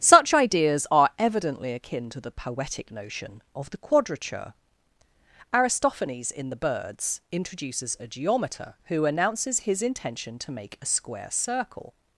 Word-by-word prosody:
Such 335 -3 +11
ideas 175 - +4
are 145 -2 +8
evidently 165 - -1
akin 120 -1 -8
to 135 - -11
the 120 - -10
poetic 135 +3 -7
notion 105 0 -10
of 140 +1 -10
the 205 - -9
quadrature. 295 +6 0 1.0
Aristophanes, 240 - +2
in 135 -2 -9
the 130 - -7
"Birds," 115 - -3
introduces 145 -9 -4
a 120 - -13
geometer, 160 - -2
who 160 -3 -1
announces 220 - +1
his 195 +1 +1
intention 120 - -5
to 140 - -8
make 105 -6 -12
a - - -14
square - - -1
circle. 245 +1 -3
150 Hz, 140 wpm, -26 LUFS, -, 1.0 s, Such